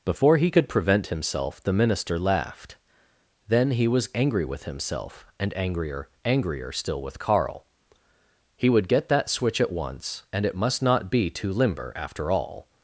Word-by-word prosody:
Before 150 +4 +5
he 170 +4 +3
could 170 -1 +4
prevent 100 0 +2
himself 80 -2 -4
the 95 - -1
minister 100 -5 +1
laughed. 95 +1 -2 0.7
Then 120 +5 +3
he 120 -2 +2
was 120 -3 +1
angry 135 +4 +1
with - - -8
himself 70 - -7
and 100 +1 -3
angrier 85 -7 -4
angrier 115 - -1
still 70 - -4
with 70 0 -10
Carl. - - 0 0.9
He 125 - +3
would 110 -6 +4
get - - +2
that - - +3
switch - - +1
at - - +2
once, - - -6
and 100 +2 -1
it 95 - -2
must 120 +6 0
not 125 -7 +2
be 115 -9 +2
too 95 +3 -5
limber, 115 -3 0
after - - -5
all. - - -3
105 Hz, 170 wpm, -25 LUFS, 90-125 Hz, 0.9 s, Before